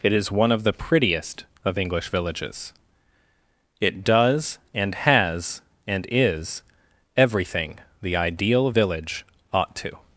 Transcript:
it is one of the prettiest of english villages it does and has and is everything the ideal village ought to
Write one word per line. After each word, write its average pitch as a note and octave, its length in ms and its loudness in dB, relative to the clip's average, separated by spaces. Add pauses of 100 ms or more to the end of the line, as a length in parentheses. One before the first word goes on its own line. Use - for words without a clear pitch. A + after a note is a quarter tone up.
it G2+ 100 4
is G#2 180 0
one G#2+ 200 2
of A2 120 0
the G#2+ 100 2
prettiest G2+ 720 0 (180)
of F#2+ 140 0
english F2+ 320 -2
villages F2 640 -6 (1040)
it G2 240 -2
does A#2+ 540 2 (160)
and G2 220 -2
has F2+ 680 0 (260)
and G2 220 -4
is G#2+ 540 0 (520)
everything F#2 640 0 (220)
the F2+ 140 -2
ideal G2 560 0
village F2+ 560 0 (260)
ought - 240 0
to - 220 -8 (180)